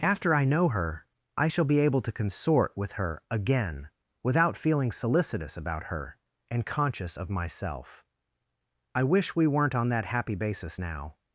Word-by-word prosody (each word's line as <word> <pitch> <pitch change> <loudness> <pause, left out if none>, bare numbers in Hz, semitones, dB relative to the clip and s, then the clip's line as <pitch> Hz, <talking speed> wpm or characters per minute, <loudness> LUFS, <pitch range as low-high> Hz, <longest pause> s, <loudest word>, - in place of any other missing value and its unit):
After 195 -4 +3
I 145 -2 +4
know 165 +6 +4
her 85 - -3 0.3
I 150 - +4
shall 165 0 +2
be 145 +1 +4
able 145 -2 +4
to 115 - -4
consort 110 - +2
with 100 +1 -5
her 85 -7 -4
again 100 - -1 0.3
without 165 +7 +4
feeling 145 -7 +1
solicitous 115 - 0
about - - -5
her - - -8 0.3
and 120 -1 -2
conscious 125 - -2
of 95 +3 -8
myself. 85 -6 -5 0.9
I 130 - +2
wish 185 +7 +2
we 160 -2 +5
weren't 145 -2 +2
on 120 0 +1
that 115 -2 0
happy 120 -3 -2
basis 95 -4 -3
now." 80 -4 -8
120 Hz, 165 wpm, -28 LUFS, 95-145 Hz, 0.9 s, we